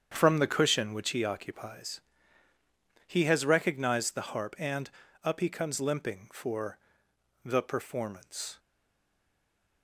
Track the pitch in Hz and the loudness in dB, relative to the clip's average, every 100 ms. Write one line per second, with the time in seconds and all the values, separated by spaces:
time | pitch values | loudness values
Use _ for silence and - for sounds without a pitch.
0 | _ - 160 156 139 - 156 - 107 107 | _ 4 6 6 2 4 4 4 0 -4
1 | - 123 107 95 - - 110 110 - - | -2 0 -2 -2 -8 -12 -14 -12 -12 -14
2 | _ _ _ _ _ _ _ _ _ _ | _ _ _ _ _ _ _ _ _ _
3 | _ 180 156 160 139 165 175 135 131 120 | _ 2 4 4 6 4 4 0 2 2
4 | 113 - - 113 107 - 147 139 135 - | 0 -6 -6 -6 -6 -6 -4 -4 -8 -16
5 | - _ 160 160 175 - 160 135 139 147 | -20 _ -4 -2 -4 -2 -4 -2 0 0
6 | 127 95 110 - 131 110 107 - _ _ | -4 -8 -14 -8 -4 -4 -4 -8 _ _
7 | _ _ _ _ 127 123 - 127 - 127 | _ _ _ _ 0 0 0 -6 -4 -6
8 | 110 92 - - - - _ _ _ _ | -6 -8 -14 -10 -10 -12 _ _ _ _
9 | _ _ _ _ _ _ _ _ | _ _ _ _ _ _ _ _